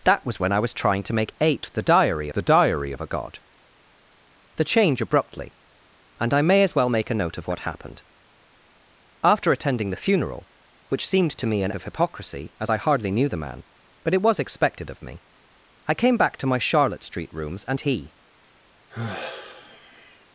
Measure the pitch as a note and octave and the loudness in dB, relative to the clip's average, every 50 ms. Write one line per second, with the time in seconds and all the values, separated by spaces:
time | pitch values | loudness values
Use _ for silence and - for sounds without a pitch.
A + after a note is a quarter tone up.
0 | - - G3 - - B2+ A2 - F#2 F#2+ G2+ G#2 A2 A#2+ - - - G#2+ G2 G2 | 4 4 2 2 0 -6 -2 0 0 2 2 2 0 0 -4 0 0 2 2 2
1 | F#2+ - A#2+ A2 A2 - - _ D3+ D#3+ C#3+ - - - - A2+ G2+ - E3 F#3 | 0 -2 0 -2 -2 -2 -2 _ 0 0 0 -2 -6 -6 -6 -2 2 4 4 4
2 | E3+ A2+ E2+ D2+ D2+ D2 - G#2 F2+ - D3+ E3+ E3+ A#2 F2 D2 C#2+ C#2 C#2 C2 | 4 2 0 -2 -4 -2 -4 -2 2 4 4 4 4 4 2 0 -2 -4 -6 -8
3 | D#2+ - - D2 A1 G#1 - - _ _ _ _ _ _ _ _ _ _ _ _ | -8 -6 -6 -6 -6 -8 -14 -18 _ _ _ _ _ _ _ _ _ _ _ _
4 | _ _ _ _ _ _ _ _ _ _ _ - D3+ - - A3+ G#3+ E3+ C3+ - | _ _ _ _ _ _ _ _ _ _ _ -4 -2 2 4 4 4 4 4 2
5 | A#2 - - C#3+ - - - - - - _ _ _ _ _ _ _ _ _ _ | 0 2 2 0 0 0 -10 -12 -12 -12 _ _ _ _ _ _ _ _ _ _
6 | _ _ _ - A#2 A#2 C#3+ C#3+ D3 E3+ G3 G3 G3 F3+ - C#3+ B2+ B2 B2 A2+ | _ _ _ -4 -2 2 2 4 4 6 6 4 4 4 2 2 2 2 2 0
7 | A2 - A#2+ G#2+ F#2 E2 - - E2+ - F2 - - - D#2 - - - - - | 0 0 0 0 0 -2 -4 -6 -6 -6 -6 -4 -6 -8 -8 -8 -14 -16 -16 -16
8 | - _ _ _ _ _ _ _ _ _ _ _ _ _ _ _ _ _ _ _ | -20 _ _ _ _ _ _ _ _ _ _ _ _ _ _ _ _ _ _ _
9 | _ _ _ _ - E3+ G3+ G3+ - E3+ C#3 - - D3 C3 A2+ G#2+ G2 F#2 - | _ _ _ _ 4 4 4 4 2 0 0 2 0 -2 0 0 -2 -4 -4 -2
10 | - - G3+ E3+ G#2+ C#2+ B1 - - _ _ _ _ _ _ _ _ _ C#3 C#3 | 0 0 2 2 0 -2 -4 -8 -12 _ _ _ _ _ _ _ _ _ -2 -2
11 | - - - F#3+ F3+ D#3 - - - A2+ G#2+ G2+ F#2+ F#2+ - F#2 - - - - | 0 0 2 2 2 2 0 -2 -2 0 0 0 0 -2 -4 -6 -8 -10 -2 -2
12 | E3 - - - - - - C#2 D#2 F#2 _ _ A2 G#2+ A2+ G#2 - D3+ D3 B2+ | -2 -2 -2 -12 -10 -8 -8 -8 -10 -12 _ _ -2 -2 -2 0 2 0 0 2
13 | G#2+ G2 F#2+ A2+ C#3 C#3 - E2 D2+ C2+ A#1+ C2 - _ _ _ _ _ _ _ | 0 0 0 2 0 0 0 -4 -6 -8 -10 -12 -16 _ _ _ _ _ _ _
14 | _ E3+ F3 F#3 G3 A3 G#3+ - C3 - - - D#3+ C#3 - - E2 - - - | _ 0 0 2 2 2 2 2 -2 -4 -2 0 0 -2 0 -4 -10 -10 -10 -12
15 | - B1+ C#2 - _ _ _ _ _ _ _ _ _ _ _ _ _ - D#3+ - | -12 -14 -14 -14 _ _ _ _ _ _ _ _ _ _ _ _ _ -4 -2 2
16 | A#3 B3 B3 G#3 F3 C#3+ - - - C3 B2+ B2 - - - D3+ C#3+ A#2+ F2+ - | 2 2 4 4 2 0 0 -2 0 0 0 0 0 2 4 4 2 2 0 -4
17 | - - - G2 D#2+ - - D#2 D#2 D2+ E2+ G2 - - C3 C3+ - C#3+ C3+ F2+ | -6 -6 -6 -6 -8 -6 -6 -6 -6 -4 -4 -6 -4 -4 -4 -2 0 -2 -2 -2
18 | D2 D2+ _ _ _ _ _ _ _ _ _ _ _ _ _ _ _ _ - A2+ | -4 -10 _ _ _ _ _ _ _ _ _ _ _ _ _ _ _ _ -10 -8
19 | A#2 G#2+ F#2+ - - - - - - - - - - - - - - - - - | -8 -6 -6 -8 -10 -10 -12 -14 -16 -18 -20 -20 -20 -20 -20 -20 -20 -20 -20 -20
20 | - - - _ _ _ | -20 -20 -20 _ _ _